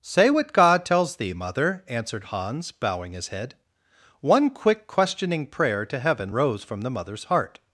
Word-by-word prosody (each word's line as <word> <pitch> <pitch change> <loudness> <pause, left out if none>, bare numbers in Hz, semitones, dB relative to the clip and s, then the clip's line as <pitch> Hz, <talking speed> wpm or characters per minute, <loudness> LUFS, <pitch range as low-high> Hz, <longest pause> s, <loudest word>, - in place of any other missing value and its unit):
"Say 195 +9 +5
what 300 +1 +1
God 180 -1 +7
tells 175 0 +1
thee, 95 - -5
Mother," 135 - -2
answered 115 -4 -6
Hans, 145 - -6
bowing 90 - -4
his 90 -1 -8
head. - - -9 0.7
One 275 - +5
quick, 215 -3 +1
questioning 190 -5 0
prayer 105 -6 -1
to 140 - -5
Heaven 120 -9 -1
rose 125 -6 0
from 105 -3 -9
the 125 - -4
mother's 110 -3 -8
heart. - - -1
145 Hz, 170 wpm, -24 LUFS, -, 0.7 s, God